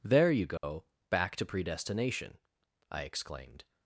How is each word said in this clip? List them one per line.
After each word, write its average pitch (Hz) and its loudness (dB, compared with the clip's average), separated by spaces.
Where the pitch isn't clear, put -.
"There 143 6
you 107 2
go 80 -6
back 90 0
to 98 -2
predestination!" 98 -4
I 73 -6
exclaimed 65 -10